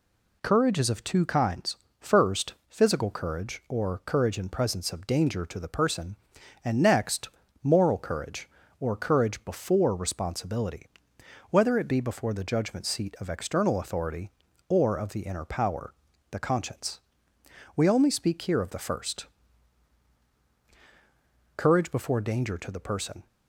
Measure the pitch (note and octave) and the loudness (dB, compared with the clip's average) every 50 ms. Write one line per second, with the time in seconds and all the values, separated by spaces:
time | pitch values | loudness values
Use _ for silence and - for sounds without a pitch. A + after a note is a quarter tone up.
0 | _ _ _ _ _ _ _ _ - - G3 A3+ C4 B3+ G3+ D3 B2 A#2 A#2 - | _ _ _ _ _ _ _ _ 0 2 4 4 4 4 2 2 2 0 0 -2
1 | _ - - F#3 E3+ - - D3+ B2+ G2 F2 A#2+ - - - _ _ _ _ _ | _ 0 2 2 2 4 2 2 2 2 0 -2 -6 -6 -6 _ _ _ _ _
2 | - - - G3+ C3 F#2+ F#2+ - - - - _ _ _ - - A3 G#3+ - - | 0 4 6 6 6 6 2 -2 -6 -8 -10 _ _ _ 2 2 4 4 4 0
3 | A2+ G2+ - - - - D#2 E2 F#2+ A#2 - - _ _ B2+ A#2 G#2+ F#2+ F#2 - | -2 -4 -4 -4 -4 -4 -4 -4 -6 -8 -10 -16 _ _ -4 -2 0 -2 -2 -4
4 | _ - - D3 B2+ A2+ G2+ G#2 F#2+ F#2 - - B2+ A2+ - F#2 F2+ - - E2+ | _ 0 2 4 4 2 2 -2 -6 -6 -2 -2 -2 0 -2 -4 -6 -8 -8 -8
5 | F#2 - B2 D3 D#3+ C#3 - F#2 E2+ - - G2 D#2+ D#2 - - D#3 D#3 - - | -4 0 2 2 2 2 0 -2 -6 -6 -8 -10 -10 -6 -2 -2 0 0 -2 -4
6 | E2 F2+ G#2 _ _ _ _ - - - - _ _ A#2+ A2+ A#2+ E3+ G#3+ F#3+ A2+ | -8 -10 -12 _ _ _ _ -20 -20 -20 -20 _ _ -2 2 4 4 4 4 4
7 | - - - - - - _ _ _ _ _ _ - C3+ D#3 F3+ F#3 D#3+ G#2+ - | 2 -2 -6 -8 -8 -14 _ _ _ _ _ _ 2 4 4 6 6 4 2 0
8 | - - E2+ D2+ - - - - - _ _ _ _ _ _ _ C#3 A#2+ G#2 - | -2 -6 -6 -6 -6 -8 -12 -14 -14 _ _ _ _ _ _ _ -4 -4 -4 -4
9 | - - D#3+ C#3 A#2 A2 G#2 - _ - F#2 - - - F3+ G3 F3+ C3 G2 F2 | 0 2 4 4 4 2 0 -6 _ -12 -12 -12 -2 2 2 4 4 2 2 0
10 | F2+ - - - G2 F2 F2+ - - F#2 A2 A#2+ A2+ F2+ D#2 - - _ _ - | -2 -6 -4 -2 -4 -4 -4 -6 -8 -6 -4 -2 -2 -4 -6 -8 -14 _ _ -20
11 | _ _ _ - - - - - - _ - F#3 A3 B3 B3 A3+ D#3 C#3 C3 C3 | _ _ _ -20 -20 -20 -20 -20 -8 _ 4 4 4 4 2 0 0 0 0 0
12 | B2+ B2 G#2+ - - A2+ G#2 G2 F#2 - A#2+ A2+ G#2+ - - - - - - - | 0 -2 -6 -4 -4 -4 -2 -4 -4 -2 0 -2 -2 -2 -8 -8 -6 -6 -4 -4
13 | G#2 G2 - - G2+ F2+ E2+ - - - - E3+ G#3 F#3+ A#2 F#2+ E2+ - - E2+ | -6 -8 -6 -10 -8 -8 -8 -8 -6 -2 0 2 2 2 0 0 -2 -2 -2 -2
14 | E2 D#2+ D#2 E2+ G2 G2+ _ _ _ _ _ _ _ _ F3+ F#3+ D3 A2 G#2 - | -2 -2 -4 -6 -10 -12 _ _ _ _ _ _ _ _ 2 4 4 2 2 -2
15 | G#2+ G2+ - A2 F2+ F#2+ F#2+ E2 D#2 _ - - A#2 G2+ E2 - - - _ _ | -4 -6 -6 -8 -6 -6 -8 -8 -8 _ -2 0 0 0 -2 -4 -10 -12 _ _
16 | _ _ _ _ _ _ - G2+ - - B2+ A#2+ F#2+ - - _ - - - - | _ _ _ _ _ _ -10 -10 -2 -2 -2 -2 -2 -6 -12 _ -10 -10 -10 -12
17 | _ _ _ _ _ _ _ _ _ - - - - - _ - D3+ F3+ A3 B3+ | _ _ _ _ _ _ _ _ _ -20 -20 -20 -20 -6 _ 4 4 6 6 6
18 | C#4 D4 - - - E3+ E3 - - - F3 B2 F#2 F2 - F2+ - - F2 - | 4 4 2 2 0 -2 -2 0 -2 0 0 0 0 -2 -6 -10 -6 -6 -6 -4
19 | - - - - - - _ _ _ _ _ _ _ _ _ _ _ _ _ _ | -4 -8 -10 -10 -14 -18 _ _ _ _ _ _ _ _ _ _ _ _ _ _
20 | _ _ _ _ _ _ _ _ _ _ _ _ _ _ _ _ - - _ _ | _ _ _ _ _ _ _ _ _ _ _ _ _ _ _ _ -20 -20 _ _
21 | _ _ _ _ _ _ _ _ _ _ _ - - D3+ E3 F3+ E3+ - - A#2+ | _ _ _ _ _ _ _ _ _ _ _ 2 4 4 4 4 2 0 -4 -6
22 | - - C3 A#2 G#2+ A2 A2 A#2+ B2+ G#2+ F#2 E2+ - - F#2 F2+ - - G#2+ G2 | -2 0 0 0 0 0 -2 -2 -2 -2 -4 -6 -6 -10 -10 -10 -6 -4 -4 -4
23 | - - - - - _ _ _ _ | -4 -8 -10 -14 -16 _ _ _ _